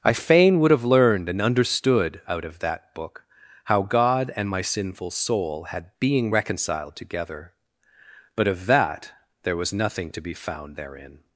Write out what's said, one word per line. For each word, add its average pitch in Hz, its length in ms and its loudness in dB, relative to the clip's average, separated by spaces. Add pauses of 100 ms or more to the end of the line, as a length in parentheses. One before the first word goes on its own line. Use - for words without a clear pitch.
I 117 100 4
fain 180 460 6
would 156 120 6
have 127 120 4
learned 120 460 4
and 95 120 -2
understood 117 840 2
out 87 160 -4
of 80 160 -12
that 82 360 -6
book - 280 -12 (420)
how 101 180 2
God 123 520 0
and 104 140 -4
my 95 120 -4
sinful 92 500 -6
soul 85 540 -4
had 87 340 -10
being 131 320 0
reconciled 82 680 -2
together; 85 580 -10 (840)
but 104 100 0
of 92 200 -4
that 107 440 2 (320)
there 87 140 -2
was 87 160 -4
nothing 101 380 -4
to 85 100 -12
be 85 120 -10
found 73 440 -12
therein. 69 460 -14 (160)